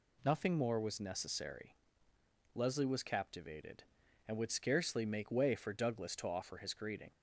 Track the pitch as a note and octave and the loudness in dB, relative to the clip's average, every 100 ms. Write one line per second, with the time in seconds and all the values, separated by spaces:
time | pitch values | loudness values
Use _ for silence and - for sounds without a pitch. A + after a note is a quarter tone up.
0 | _ _ C#3 D#3 F#3+ E3 A#2+ A2+ A2 - | _ _ 2 2 4 4 4 4 0 -2
1 | G2 F#2 - - C#2+ C#2 - _ _ _ | -4 -4 -4 -4 -4 -8 -14 _ _ _
2 | _ _ _ _ _ - B2 C#3 C3+ C3 | _ _ _ _ _ 0 0 2 2 2
3 | - G#2+ F#2+ - D#2+ D#2 C#2+ - - _ | 0 -2 -2 -8 -8 -10 -10 -16 -18 _
4 | _ _ - A2 A2+ - - D3+ E3+ A#2+ | _ _ -6 -2 0 0 4 2 2 0
5 | A2 G#2+ G#2 A#2+ C#3 A2+ - G#2 A#2 G#2+ | 0 -2 2 4 4 4 -2 0 0 0
6 | F2 - G2+ F2 - F#2 G2 - G#2+ G2+ | -6 -4 -2 -2 -4 -8 -8 -6 -4 -4
7 | - _ | -8 _